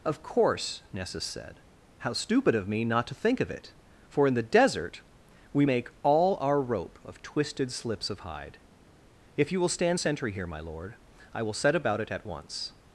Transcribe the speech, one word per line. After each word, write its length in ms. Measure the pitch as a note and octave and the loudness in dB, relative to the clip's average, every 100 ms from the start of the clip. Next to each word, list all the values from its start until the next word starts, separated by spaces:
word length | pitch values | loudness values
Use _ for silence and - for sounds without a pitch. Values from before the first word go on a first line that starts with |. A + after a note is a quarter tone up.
"Of 200 | D#3+ D#3 | -2 -4
course," 580 | - - F#3+ F2 - - - | -2 4 4 2 -4 -8 -10
Nessus 340 | F#2+ F#2 E2 | -8 -8 -6
said. 360 | - - - - - - - - | -8 -8 -14 -18 -20 -20 -20 -8
"How 140 | C3 | -6
stupid 420 | A#2 - A#3+ - | -4 0 4 4
of 120 | A2 F#2+ | 2 0
me 180 | G#2+ | -2
not 200 | A#2 A#2 A#2+ | 2 0 0
to 80 | |
think 240 | C3+ A3 B3+ | -2 0 0
of 120 | - | -2
it, 240 | C2+ - - - - - | -4 -12 -20 -20 -20 -4
for 160 | - | 2
in 80 | C#3 | 4
the 160 | A#2+ A2+ | 4 4
desert 540 | G#3+ B3 G#2 E2 - - - - - - | 6 6 2 -6 -10 -20 -20 -20 -20 -2
we 140 | C#3+ | 2
make 280 | C#3+ B2 A#2+ - | 4 4 -2 -2
all 340 | C#3+ D3+ F#3 G3 | 2 4 4 2
our 240 | C#3 C#3+ | 2 2
rope 380 | B2 G#2+ - - | 2 -2 -4 -12
of 180 | - - | -18 -16
twisted 520 | - - D3 - C3 | -4 -2 -2 -2 -4
slips 360 | - A#2+ G#2 - | -4 -6 -4 -6
of 120 | G2+ | -8
hide. 400 | F2+ D2+ D2 - - - - - - - - - | -10 -10 -12 -16 -20 -20 -20 -20 -20 -20 -8 -2
If 160 | D3 | 0
you 80 | F#3 | 2
will 140 | F3 | 0
stand 260 | - E3+ F3 | 0 0 0
sentry 360 | E3 D3 A#2+ | 0 -2 -4
here, 140 | G2 F2 | -6 -8
my 120 | D2+ | -8
lord, 380 | D#2+ D#2 F#2 - - - - | -10 -10 -12 -14 -20 -20 -12
I 100 | - | -6
will 100 | A2 | -4
set 220 | G#2 C#3+ | 0 2
about 260 | E3 B2+ G#2+ | 2 0 -2
it 100 | G#2+ | -4
at 140 | F#2+ | -6
once." 480 | - D#2 - - - - - | -8 -12 -10 -12 -12 -14 -20